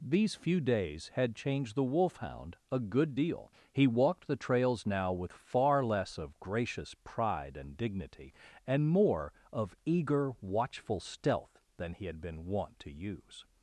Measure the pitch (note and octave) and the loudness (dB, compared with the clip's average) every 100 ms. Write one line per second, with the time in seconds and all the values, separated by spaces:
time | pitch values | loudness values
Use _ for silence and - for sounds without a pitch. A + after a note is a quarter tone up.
0 | B2+ F3 A3 - D#3+ F3+ B2 A2+ E2+ D#2+ | 2 2 2 0 0 2 2 2 0 -6
1 | - - B2 G#2+ C#3 C#3 B2 A2+ C3 D3+ | -6 -2 0 0 -2 -2 -2 0 0 2
2 | F#3 - - A#2+ E2+ - _ C3 G#2+ A#2+ | 2 0 -10 -8 -12 -16 _ -4 2 2
3 | D#3 B2+ E3 - - - _ - C3+ A#2 | 2 2 0 -2 -10 -20 _ 4 4 6
4 | C#3 F#3 - C3+ - B2 B2+ A#2+ G#2+ G2 | 4 4 -4 -6 2 4 4 2 0 0
5 | F#2 F2+ F2+ - - B2+ C#3 C#3 B2 G2+ | 0 -2 -4 -10 -2 2 4 4 2 0
6 | F#2 - D2+ - F#2 A2 A#2+ - D#2 - | -2 -8 -10 -10 -4 -2 -2 -6 -10 -16
7 | - - A2+ E2 C#2 C#2 C#2 C#2+ A#2 G2 | -10 -2 0 0 -6 -10 -12 -6 -4 -4
8 | D2+ - C2+ - - - - C#3 D3+ F3+ | -8 -12 -20 -20 -20 -16 -2 2 4 6
9 | G3+ E2+ D2 _ - - G#2 - - F3 | 4 4 -2 _ -8 -4 -4 -4 0 0
10 | C#3 C#3+ C#3 A#2+ F#2+ G#2 B2 - - F#2+ | 2 2 2 -4 -2 0 -2 -6 -4 -4
11 | - - C#3 B2 - _ _ - F2 E2+ | -4 -2 0 0 -2 _ _ -8 -8 -6
12 | F#2 D#2+ E2+ D#2+ F2 G2+ - - - D2 | -8 -8 -8 -8 -4 -4 -4 -10 -16 -10
13 | G2 F#2 _ - - _ | -8 -10 _ -20 -20 _